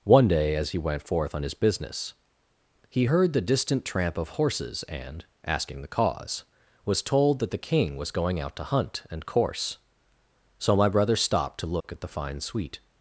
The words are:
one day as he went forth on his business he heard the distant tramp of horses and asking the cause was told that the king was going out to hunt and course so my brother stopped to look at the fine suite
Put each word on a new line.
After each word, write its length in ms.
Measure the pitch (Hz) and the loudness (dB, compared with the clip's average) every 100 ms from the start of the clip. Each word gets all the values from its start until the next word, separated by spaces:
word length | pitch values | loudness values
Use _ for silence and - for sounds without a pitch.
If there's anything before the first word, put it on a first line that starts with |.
one 240 | 101 131 113 | 8 8 8
day 280 | 80 76 | 4 2
as 160 | 76 76 | 0 -2
he 80 | 90 | -4
went 240 | 78 73 | -4 -4
forth 320 | - 85 73 | -2 -2 -2
on 80 | 80 | -4
his 100 | 71 | -6
business 600 | - 110 98 67 - - - _ _ _ _ _ _ _ | 0 0 0 -8 -10 -12 -14 _ _ _ _ _ _ _
he 160 | 131 | 0
heard 300 | 120 165 185 | 2 4 4
the 80 | 139 | 2
distant 440 | 92 131 - 135 | 2 0 2 -2
tramp 320 | - 95 87 85 | 0 -2 -2 -2
of 140 | 80 | -4
horses 540 | - 151 - 60 - | 0 -2 -2 -8 -8
and 400 | - 71 65 78 - _ | -8 -10 -8 -12 -16 _
asking 360 | - 78 - 67 | -4 -4 -4 -10
the 80 | 67 | -6
cause 560 | - 107 - - - - _ _ _ | 0 0 0 -10 -12 -12 _ _ _
was 180 | - 98 | -2 -2
told 380 | - 139 143 135 | 2 4 4 2
that 100 | 107 | -2
the 80 | - | -4
king 400 | - 160 87 69 | -2 0 0 -4
was 140 | 73 | -6
going 280 | 95 87 90 | -2 0 -2
out 160 | 71 - | -4 -8
to 60 | |
hunt 400 | - 135 90 - - | -2 0 0 -8 -10
and 160 | 82 | -10
course 540 | - 123 110 - - - _ _ _ _ _ _ _ _ | -2 0 0 -4 -10 -10 _ _ _ _ _ _ _ _
so 160 | - | 2
my 120 | 101 101 | 6 6
brother 280 | 101 104 | 4 4
stopped 440 | 110 - 87 69 - | 2 2 0 -2 -6
to 60 | 82 | -4
look 240 | 85 - | -4 -6
at 100 | - | -12
the 60 | - | -8
fine 340 | - 71 71 | -6 -6 -8
suite 380 | - - 78 - _ _ | -6 -6 -6 -10 _ _